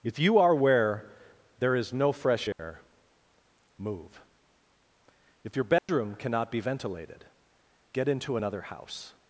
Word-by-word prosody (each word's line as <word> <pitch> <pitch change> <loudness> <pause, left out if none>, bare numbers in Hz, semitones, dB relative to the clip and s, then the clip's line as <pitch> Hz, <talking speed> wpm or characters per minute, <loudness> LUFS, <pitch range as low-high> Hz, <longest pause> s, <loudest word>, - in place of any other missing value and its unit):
If 115 - -5
you 200 +8 +6
are 175 -3 +7
where 110 -7 +3 0.5
there 130 +1 +3
is 125 0 -2
no 140 +3 +3
fresh 130 -6 0
air, 80 -5 -8 1.0
move. 100 -4 -10 1.2
If - - -12
your 130 - +1
bedroom 165 - +1
cannot 115 +1 -3
be 115 - -1
ventilated, 100 - -7 0.7
get 130 +1 -1
into 135 -2 -1
another 105 -4 -3
house. - - -12
120 Hz, 130 wpm, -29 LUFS, 105-135 Hz, 1.2 s, are